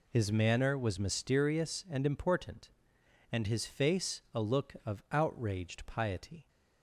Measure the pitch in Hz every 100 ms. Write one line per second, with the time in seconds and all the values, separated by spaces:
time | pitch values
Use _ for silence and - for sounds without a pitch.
0 | _ 120 101 110 110 117 135 139 120 92
1 | 98 - - 135 147 156 156 - 190 135
2 | 143 139 - 180 - - - _ _ _
3 | _ _ _ 117 104 110 - - 139 185
4 | - - _ 120 107 135 - - - 107
5 | _ 147 156 - 113 95 87 - - -
6 | 110 90 - 165 - _ _ _